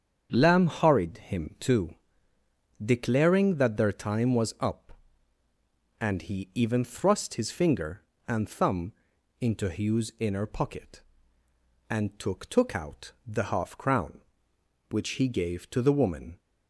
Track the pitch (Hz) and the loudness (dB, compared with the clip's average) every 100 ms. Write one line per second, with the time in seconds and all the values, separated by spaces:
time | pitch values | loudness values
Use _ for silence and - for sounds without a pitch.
0 | _ _ _ 113 160 180 175 - 165 131 | _ _ _ 4 6 6 4 4 4 4
1 | 85 - - 92 - - - 120 85 - | 0 -8 -8 -6 -6 -6 0 2 0 -10
2 | _ _ _ _ _ _ _ _ 107 120 | _ _ _ _ _ _ _ _ -2 0
3 | - 127 165 190 196 160 123 107 107 - | 2 4 4 4 2 2 0 2 0 0
4 | 107 107 123 123 110 - 120 - _ - | -4 0 2 2 0 -2 -4 -4 _ -20
5 | _ _ _ _ _ _ _ _ _ _ | _ _ _ _ _ _ _ _ _ _
6 | 110 92 - 95 95 - 117 123 120 - | -2 -2 -4 -6 -6 -2 0 0 -2 0
7 | 185 208 - - 110 - 175 113 78 95 | 2 2 -2 -6 -8 0 2 2 -2 -10
8 | _ _ - 113 104 - 165 92 85 _ | _ _ -6 -4 -4 0 0 0 -6 _
9 | _ _ _ _ 120 104 98 82 104 113 | _ _ _ _ -4 -2 -4 -2 -2 -2
10 | 110 _ 110 98 107 - 147 - - - | -4 _ -4 -2 -6 -4 -6 -6 -16 -20
11 | _ _ _ _ _ _ _ _ _ 110 | _ _ _ _ _ _ _ _ _ -2
12 | 104 - 104 92 - - 247 90 73 - | -2 -4 -6 -6 0 0 0 -4 -10 -16
13 | - _ 117 110 104 98 87 - 135 131 | -20 _ -6 -4 -2 -2 -4 -4 0 0
14 | 78 - _ _ _ _ _ _ _ 110 | -2 -12 _ _ _ _ _ _ _ -4
15 | - - 131 113 87 87 - 127 123 143 | -4 -2 -2 0 -2 -6 -4 2 2 4
16 | 113 73 62 87 _ _ | 2 0 -12 -18 _ _